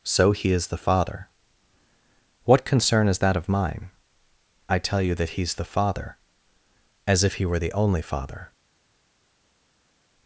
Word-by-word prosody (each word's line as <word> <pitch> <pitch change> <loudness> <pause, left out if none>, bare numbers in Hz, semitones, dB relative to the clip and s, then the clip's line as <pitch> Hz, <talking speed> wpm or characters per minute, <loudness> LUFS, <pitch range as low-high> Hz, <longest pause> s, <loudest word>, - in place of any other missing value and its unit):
"So 95 +3 +4
he 100 -2 -1
is 90 -1 0
the 85 - -7
father." 95 -1 -1 1.2
"What 130 +2 +6
concern 110 -5 +3
is 95 -2 +1
that 95 -1 +2
of 85 - -6
mine?" 100 0 -3 0.8
"I 95 -1 +2
tell 100 +1 -1
you 90 -1 0
that 85 -1 -4
he's 90 -3 -2
the - - -7
father." 100 0 -3 0.9
"As 100 -1 +4
if 100 - +1
he 95 - -2
were 85 -1 -1
the 85 +2 -4
only 100 -5 +1
father." - - -9
95 Hz, 145 wpm, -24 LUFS, 90-100 Hz, 1.2 s, What